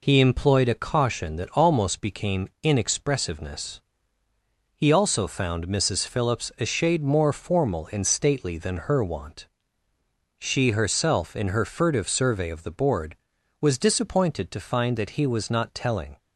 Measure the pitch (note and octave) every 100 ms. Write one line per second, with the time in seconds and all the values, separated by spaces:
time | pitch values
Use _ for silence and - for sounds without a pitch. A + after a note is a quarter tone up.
0 | - C#3 C3 B2 C#3+ C3+ B2 A2+ - D#3+
1 | B2+ - F2 D#2 F#2 - E3+ C#3 F#2+ -
2 | G#2+ - G#2 F#2+ G2 _ D#3 C3+ - -
3 | - C3+ - D#2+ D2 D2+ - - _ _
4 | _ _ _ _ _ _ _ _ D3 D#3+
5 | G#3 - F2+ - F2+ E2+ F2 G2 - F#2+
6 | - B2 A#2+ A#2+ - - A2+ - E3 E3+
7 | C#3 D3+ D3+ - - F3 C3 E2+ D#2+ G#2
8 | F#2 - D3 C#3 F2+ D#2+ F#2 F2+ - C#3+
9 | F#2+ D#2 D2 - - _ _ _ _ _
10 | _ _ _ _ - C#3+ B2+ G#2+ G#2+ -
11 | D#3+ A2+ E2+ A2+ G2+ G#2+ G2+ - E3+ C3+
12 | E2+ - C3 G#2 E2+ D#2+ E2+ E2+ C#3 G2+
13 | D#2 - _ _ _ _ D3+ C3 - -
14 | - F#3 F3+ - F2+ G#2+ - B2 A#2+ A2+
15 | G2+ - C#3+ A#2 - A#2 A#2 - B2 G#2
16 | C#2+ C#2 _